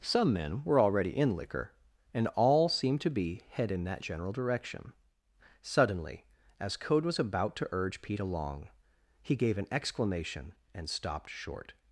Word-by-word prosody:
Some 235 - +4
men 90 - -3
were 145 -2 +5
already 100 -3 +4
in 135 -6 +3
liquor, - - -7 0.4
and 115 -1 +1
all 145 +9 +6
seemed 145 -4 +2
to 175 - +1
be 90 - -3
head 115 -5 -2
in 90 -2 -2
that 95 +1 -5
general 85 +4 -5
direction. 125 +1 -4 0.7
Suddenly, 90 -6 +1 0.3
as 100 0 -4
Code 155 +1 +3
was 170 0 0
about 100 -1 0
to - - -3
urge 95 +1 -2
Pete 105 -1 -5
along, 80 -7 -5 0.5
he 145 - +1
gave 115 -4 +1
an 100 - -4
exclamation 105 - -2 0.2
and - - -11
stopped - - -4
short. - - -10
105 Hz, 160 wpm, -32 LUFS, 90-135 Hz, 0.7 s, all